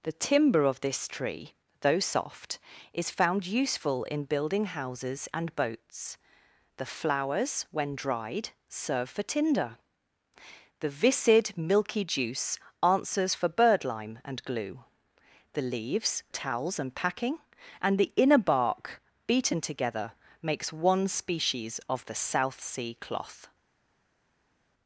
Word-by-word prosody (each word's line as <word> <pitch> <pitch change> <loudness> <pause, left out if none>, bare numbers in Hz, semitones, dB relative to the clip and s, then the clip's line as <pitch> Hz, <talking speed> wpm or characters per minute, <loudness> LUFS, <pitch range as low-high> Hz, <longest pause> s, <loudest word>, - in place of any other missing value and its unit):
The 160 - -3
timber 280 - +5
of 135 -1 +2
this 135 -2 -1
tree, - - -6 0.3
though - - +4
soft, - - -2 0.3
is 170 +1 -3
found 185 +1 +2
useful 185 - 0
in 150 -1 -4
building 155 +9 0
houses 130 - -6
and 165 0 -4
boats; 115 -1 -5 0.6
the - - -6
flowers, 145 - -1
when 145 -2 -3
dried, 130 -5 -3 0.2
serve 125 0 -3
for 205 - -3
tinder; 295 +6 +1 1.0
the 155 - -2
viscid, 225 - +5
milky 205 +5 +2
juice 130 -7 -1 0.2
answers 190 +1 +3
for 175 - +1
birdlime 130 - +3
and 135 -3 -7
glue; 110 -7 -6 0.7
the 150 - -1
leaves, 125 - -1
towels 135 +7 -3
and 130 -4 -4
packing; 240 - -2 0.4
and 195 0 +3
the 200 - +3
inner 280 -3 +8
bark, - - +1 0.3
beaten 235 -8 +3
together, 120 -8 -3 0.3
makes 155 0 -2
one 185 +4 +3
species 130 -11 -1
of 130 -2 -3
the 110 - -9
South 130 +4 0
Sea 115 -2 -6
cloth." - - -8
155 Hz, 120 wpm, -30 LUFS, 130-195 Hz, 1.0 s, inner